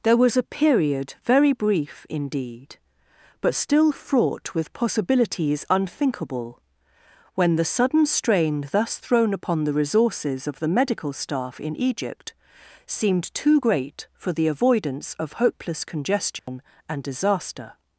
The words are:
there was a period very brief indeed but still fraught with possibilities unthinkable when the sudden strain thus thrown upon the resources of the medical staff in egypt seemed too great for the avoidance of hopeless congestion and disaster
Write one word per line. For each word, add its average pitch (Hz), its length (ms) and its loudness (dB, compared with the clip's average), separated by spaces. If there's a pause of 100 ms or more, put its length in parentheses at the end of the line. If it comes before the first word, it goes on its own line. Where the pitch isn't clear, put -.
there 233 140 4
was 240 180 4
a 254 140 0
period 156 640 2 (100)
very 269 300 4
brief 185 560 -2
indeed 135 680 -6 (640)
but 175 140 2
still 302 380 4
fraught - 640 -2
with 160 180 -2
possibilities 208 960 0
unthinkable 180 880 -2 (760)
when 175 200 4
the 165 100 2
sudden 254 400 2
strain 156 680 0
thus 220 260 0
thrown 233 360 0
upon 170 300 -2
the 147 100 0
resources 151 760 0
of 143 120 -8
the 156 80 -2
medical 160 460 0
staff 127 460 -6
in 151 180 -6
egypt - 560 -4 (520)
seemed 185 480 -2
too 294 280 4
great 147 560 -2
for - 180 -4
the 160 140 0
avoidance 156 720 0
of 156 220 -6
hopeless - 460 -2
congestion 151 760 -6 (260)
and 143 160 -6
disaster 165 720 -4 (260)